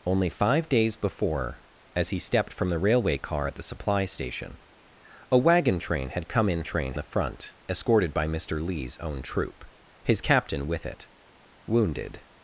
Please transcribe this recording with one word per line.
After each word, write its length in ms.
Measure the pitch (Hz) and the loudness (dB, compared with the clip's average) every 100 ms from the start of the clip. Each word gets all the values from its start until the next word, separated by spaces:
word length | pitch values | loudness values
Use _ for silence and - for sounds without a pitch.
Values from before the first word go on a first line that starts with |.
Only 240 | - 95 92 | 2 2 2
five 380 | - 104 143 165 | 2 2 2 2
days 280 | 120 113 | 2 2
before, 680 | - 98 - 95 76 60 62 - - - | 0 -4 -2 -2 0 -4 -8 -18 -20 -6
as 140 | 90 87 | -2 0
he 80 | 92 | -2
stepped 360 | - 117 - | 0 0 0
from 180 | - 92 | -2 -2
the 80 | 82 | 2
railway 400 | 98 123 98 71 | 2 2 2 -2
car 260 | - 76 | -2 -2
at 100 | 71 | -2
the 80 | - | -4
supply 420 | - - - 101 | -8 -4 -2 0
station, 520 | 98 - 67 - - - - - - - - - - | 0 -4 -6 -6 -8 -14 -20 -20 -20 -20 -20 -20 2
a 60 | 127 | 4
wagon 400 | 143 175 135 90 | 6 4 4 0
train 320 | - 78 65 | 0 -2 -2
had 180 | - - | -6 -2
come 220 | 123 107 | 0 2
in 140 | 85 | 0
train 320 | 78 82 67 | -2 -2 -2
the 140 | 65 - | -4 -2
front 440 | 104 69 - - - - | -2 -2 -4 -12 -12 -6
escorted 440 | 92 - 113 87 | -2 4 4 4
by 100 | 80 | 0
Mister 360 | 78 78 - 78 | 0 -2 -2 -2
Lee's 360 | 82 85 64 - | -2 -4 -6 -6
own 240 | 80 69 | -6 -6
troop; 420 | - - 76 - - - - - | -4 -2 -4 -6 -20 -20 -20 -6
his 200 | - 110 | 0 0
captain 480 | - 139 - 76 71 | 4 2 2 -4 -2
with 180 | 82 | -4
it, 240 | 60 - - - - - - - - | -6 -12 -18 -20 -20 -20 -20 -18 0
wounded. 560 | 113 101 67 50 - - - | 2 2 -2 -8 -12 -20 -20